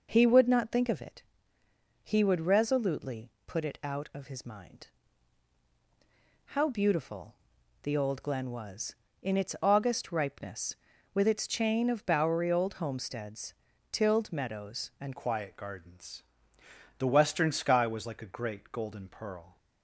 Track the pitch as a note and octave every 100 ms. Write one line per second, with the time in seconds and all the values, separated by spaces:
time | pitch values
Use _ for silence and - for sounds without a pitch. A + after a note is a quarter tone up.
0 | - A3+ A#3+ B3 A#3+ B3 A3+ A#3+ B3 E3
1 | - - _ _ _ _ _ _ _ _
2 | - G#3+ G3+ F3+ D#3+ G3+ A3+ C4 G#3+ D3+
3 | C3 A2+ A2+ _ - E3+ D3+ - C#3+ C#3+
4 | D3 D3 C3+ C3 B2 G#2+ F2+ - - _
5 | _ _ _ _ _ _ _ _ _ _
6 | _ _ _ _ _ C#4 D#4 A3 G3+ F3
7 | - G2+ E2+ _ _ _ _ _ D3 C#3+
8 | C#3 C3+ - C3 B2+ A#2+ G#2 G2 - -
9 | _ _ F#3+ F#3+ F#3+ - G3+ G#3 A#3 A#3
10 | - E3 C#3+ - F#2+ G#2 - - _ _
11 | _ G3 G3+ A3 - - A3 A3 A#3+ A#3
12 | - D3+ D#3+ E3 E3+ F3 F#3+ - D#3 C3
13 | - A#2+ G#2 G#2+ - _ _ _ _ -
14 | G#3+ A3 G#3+ D#3 B2+ G#2+ G#2 A2+ - _
15 | C#3+ C3 B2 A2+ G2 - G2+ F#2+ E2+ F2+
16 | - - _ _ _ _ - - - _
17 | C3 C#3 D3+ - D#3+ - - B2+ A#2 A2+
18 | A2+ G#2+ G#2 - A#2 G2+ - A#2+ A2 G#2
19 | G2 - G#2+ F2+ E2+ _ _ _